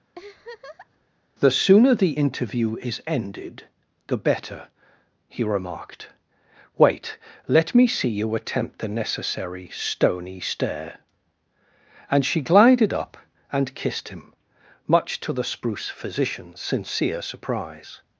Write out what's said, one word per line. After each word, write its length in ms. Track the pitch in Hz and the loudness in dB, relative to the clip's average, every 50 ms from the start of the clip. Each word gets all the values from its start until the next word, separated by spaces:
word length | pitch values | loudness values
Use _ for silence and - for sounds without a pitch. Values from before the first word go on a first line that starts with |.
| _ _ _ 349 370 415 392 _ _ 453 466 _ - 539 640 - - _ _ _ _ _ _ _ _ _ _ _ | _ _ _ -18 -18 -18 -20 _ _ -18 -18 _ -18 -20 -20 -20 -20 _ _ _ _ _ _ _ _ _ _ _
"The 120 | - 135 | 2 2
sooner 420 | - - - - 190 208 233 269 247 | 2 2 6 6 8 8 8 6 6
the 240 | - 196 170 139 | 4 2 0 2
interview 640 | 151 147 139 135 - 127 104 - 120 113 110 110 | 0 0 0 0 -4 -6 -4 -2 0 0 0 -2
is 260 | - - 123 - - _ | -4 -6 -6 -8 -6 _
ended, 600 | 160 165 123 110 101 98 - 80 82 - 123 - _ _ _ _ _ _ _ _ | -4 -2 -2 -2 -6 -10 -10 -12 -12 -14 -16 -20 _ _ _ _ _ _ _ _
the 80 | - 127 | -6 -6
better," 540 | 113 - 156 127 - - - - 71 - _ _ _ _ _ _ _ _ _ _ _ _ | 0 0 0 0 0 -4 -12 -14 -14 -16 _ _ _ _ _ _ _ _ _ _ _ _
he 160 | _ - - 117 | _ -6 -4 -2
remarked. 640 | 107 104 95 90 90 85 - - - - _ - - _ _ _ _ _ _ _ _ _ - - _ _ | 0 0 -2 -2 -4 -8 -10 -12 -16 -18 _ -20 -20 _ _ _ _ _ _ _ _ _ -20 -20 _ _
"Wait, 400 | - 156 113 - - - - - _ - - - - _ | 4 4 4 4 -2 -10 -14 -14 _ -20 -20 -20 -16 _
let 300 | - 127 156 160 - - | 2 4 4 4 6 6
me 120 | 240 254 | 6 6
see 200 | 226 - - - | 6 2 -2 -2
you 280 | 123 107 101 104 110 110 | -2 0 0 -2 -2 -2
attempt 440 | 110 - - - 123 95 82 _ - | -4 -4 -4 -4 -4 -4 -4 _ -8
the 80 | - | -6
necessary 800 | 104 104 117 110 - - - 104 - - - 95 90 90 92 92 | -4 -4 -4 -4 -4 -6 -6 -6 -6 -6 -6 -6 -8 -8 -10 -12
stony 720 | 87 - - - - - _ - 113 90 90 90 92 92 - | -14 -12 -8 -8 -8 0 _ 2 2 2 0 -6 -10 -10 -8
stare!" 600 | - - - - 135 107 80 76 78 80 - - _ _ _ _ _ _ _ _ _ _ _ _ _ _ _ _ _ _ - - - - | -8 -8 -4 -4 -4 -4 -4 -6 -8 -10 -12 -16 _ _ _ _ _ _ _ _ _ _ _ _ _ _ _ _ _ _ -20 -20 -6 0
And 160 | 143 143 135 | 0 0 2
she 140 | - - 160 | 2 -2 -2
glided 540 | 131 - 170 196 226 254 262 - 233 165 92 | 0 6 6 8 8 8 8 6 4 2 2
up 240 | 80 - _ - - _ _ _ _ _ _ | -4 -4 _ -12 -20 _ _ _ _ _ _
and 240 | - 139 139 131 - | -2 -2 -2 -2 -4
kissed 340 | - - 131 - - - - | -4 -4 -4 -4 -4 -10 -10
him, 240 | 92 85 - - _ _ _ _ _ _ _ _ _ _ _ | -14 -14 -14 -18 _ _ _ _ _ _ _ _ _ _ _
much 320 | - 160 170 - - - - | 2 2 2 2 -2 -10 -8
to 140 | - - 139 | -6 -4 -4
the 100 | 123 123 | -4 -4
spruce 460 | - - - - 120 104 - - - | -6 -8 -4 -4 -4 -4 -4 -8 -12
physician's 720 | - - - 104 87 - 139 - - - 90 85 85 - | -12 -10 -10 -6 -2 -2 -2 -2 -4 -10 -14 -16 -16 -14
sincere 600 | - - 139 107 98 - - - 160 107 82 85 | -6 -4 -4 -4 -4 -6 -4 -2 -2 -2 -2 -4
surprise. 760 | - - - - - - 123 107 87 80 80 80 - - - - _ _ _ | -8 -10 -12 -10 -6 -6 -4 -4 -6 -8 -12 -16 -18 -20 -20 -20 _ _ _